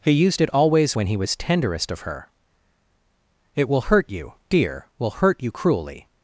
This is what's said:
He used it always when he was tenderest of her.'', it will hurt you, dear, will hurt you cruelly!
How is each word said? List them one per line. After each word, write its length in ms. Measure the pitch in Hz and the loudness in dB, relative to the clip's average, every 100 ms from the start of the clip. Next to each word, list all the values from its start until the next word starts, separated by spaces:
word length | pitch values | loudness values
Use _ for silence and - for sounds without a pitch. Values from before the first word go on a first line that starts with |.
He 80 | - | 2
used 300 | 147 185 - | 4 2 2
it 140 | 156 | 0
always 400 | 135 156 156 151 | 2 4 4 2
when 180 | 113 98 | 0 -2
he 100 | 104 | -2
was 200 | 95 - | -4 -6
tenderest 540 | - 175 120 82 - | -2 0 0 -4 -6
of 100 | 87 | -8
her.'', 280 | - 71 - _ _ _ _ _ _ _ _ _ _ _ _ | -8 -12 -14 _ _ _ _ _ _ _ _ _ _ _ _
it 140 | - 139 | -4 0
will 140 | 135 | 0
hurt 280 | - 208 - | 2 2 2
you, 220 | 95 65 - _ | -10 -12 -18 _
dear, 380 | 180 90 95 - _ | 0 0 -4 -18 _
will 120 | 117 | -6
hurt 300 | - 190 - | 0 0 0
you 120 | 120 | -6
cruelly! 560 | - 180 107 73 - _ _ | -2 0 0 -4 -14 _ _